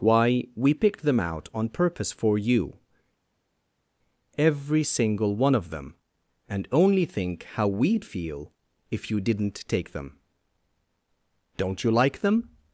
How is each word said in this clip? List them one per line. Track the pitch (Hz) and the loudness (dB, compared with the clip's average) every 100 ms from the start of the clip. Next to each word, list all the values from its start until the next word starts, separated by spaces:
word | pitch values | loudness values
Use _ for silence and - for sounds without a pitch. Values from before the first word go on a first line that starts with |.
Why, | 107 113 120 123 - | 4 4 4 0 -4
we | - 139 | 0 2
picked | 151 214 - | 4 0 0
them | 147 123 | 0 0
out | 85 80 - | 0 -4 -8
on | 110 113 | -6 -6
purpose | - 175 - - | -2 -2 -2 -8
for | - 110 | -2 0
you, | 104 107 120 76 - _ _ _ _ _ _ _ _ _ _ _ _ _ _ _ - | 0 2 0 0 -10 _ _ _ _ _ _ _ _ _ _ _ _ _ _ _ 0
every | 156 147 139 156 | 0 0 0 0
single | 151 - 110 104 107 | 0 0 0 2 -2
one | 104 135 127 | 2 2 2
of | 82 | -2
them, | 76 71 - _ _ _ _ _ | -10 -12 -18 _ _ _ _ _
and | 101 - | -8 0
only | 135 196 196 | 2 4 2
think | 170 - 90 87 - | 0 -2 -4 -6 -10
how | - 104 | -2 -2
we'd | 98 151 226 | 2 0 0
feel | - 92 82 71 73 _ _ _ _ | -4 -8 -6 -8 -12 _ _ _ _
if | 107 - | -8 -4
you | 107 | -2
didn't | 101 107 101 - - | 0 0 -2 -6 -4
take | 101 82 | -4 -4
them! | 80 69 69 _ _ _ _ _ _ _ _ _ _ _ _ _ - | -10 -12 -16 _ _ _ _ _ _ _ _ _ _ _ _ _ -4
Don't | 95 95 | -4 0
you | 117 | 2
like | 113 135 - | 4 2 0
them?" | 202 220 - _ _ | 0 0 -2 _ _